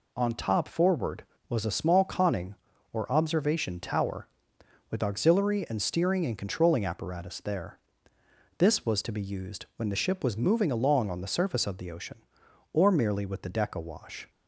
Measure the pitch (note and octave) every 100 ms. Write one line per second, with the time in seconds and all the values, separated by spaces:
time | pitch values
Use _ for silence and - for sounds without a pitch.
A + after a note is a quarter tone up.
0 | _ - A#2+ A2+ - F3+ - - F3 D3+
1 | F2+ - - _ _ A#2 G#2 - D#3+ F#3
2 | F#3 - F#3 G#2+ F#2 G#2 _ _ _ A2
3 | G#2 C#3 D#3+ D#3+ C#3+ E3 - F2 - D#3
4 | B2+ F#2 - _ _ _ _ _ _ A2
5 | G#2 G2+ D#3+ F#3 G3+ G#3 F#3 G#2+ - E3+
6 | F3+ F#3+ D3+ A2 G2+ - E3+ C#3+ F#2+ F2+
7 | F#2 F2+ F2+ - - G2+ E2+ - _ _
8 | _ _ _ _ _ _ F#3+ - - G#2+
9 | - G#2 G2 G2 F#2+ G2 - - A2 -
10 | - F#3 C3 G2+ C#3 A3+ F3 A#2 C3 C#3+
11 | G#2 F2+ F#2+ - F#3 - - F#2+ F2+ E2
12 | - - _ _ _ _ _ D#3 G3 F3
13 | A2 G2+ G2 F#2+ F2+ G#2+ G#2 F2 E2 D#2
14 | - - - _